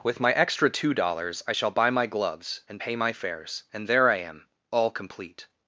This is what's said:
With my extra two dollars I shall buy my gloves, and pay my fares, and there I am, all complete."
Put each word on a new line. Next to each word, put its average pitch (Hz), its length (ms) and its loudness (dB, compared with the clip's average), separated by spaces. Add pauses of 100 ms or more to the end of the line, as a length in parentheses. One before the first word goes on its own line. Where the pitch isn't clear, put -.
With 120 160 -2
my 123 120 4
extra 151 380 2
two 151 240 0
dollars 87 540 -2
I 117 60 -2
shall 110 200 0
buy 117 180 4
my 123 160 2
gloves, 98 640 -4
and 101 100 -14
pay 117 200 -6
my 117 160 0
fares, 82 600 -8
and 107 140 -8
there 123 240 6
I 104 60 2
am, 82 300 -10 (240)
all 113 200 2
complete." 92 560 -12 (220)